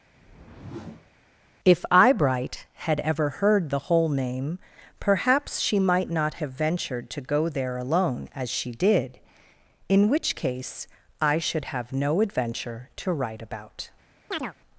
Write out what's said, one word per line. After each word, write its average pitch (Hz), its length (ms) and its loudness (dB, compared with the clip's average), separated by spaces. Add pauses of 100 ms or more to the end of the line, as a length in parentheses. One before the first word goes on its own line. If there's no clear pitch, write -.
(1600)
If 180 280 6
Eyebright 175 800 4
had 156 260 -2
ever 151 280 0
heard 202 420 2
the 139 160 -2
whole 165 220 4
name, 135 500 -2 (400)
perhaps 254 640 0
she - 200 2
might 185 300 2
not 156 260 0
have 135 180 -6
ventured 131 580 -2
to 131 100 -6
go 147 280 0
there 131 280 -2
alone 135 580 0
as 131 140 -4
she - 220 -6
did, 131 480 2 (680)
in 202 220 6
which - 260 0
case - 520 -6 (340)
I 151 160 2
should 160 280 -4
have 123 280 -6
no 147 280 0
adventure 120 760 -4
to - 160 -4
write 117 300 -4
about. 107 480 -12 (880)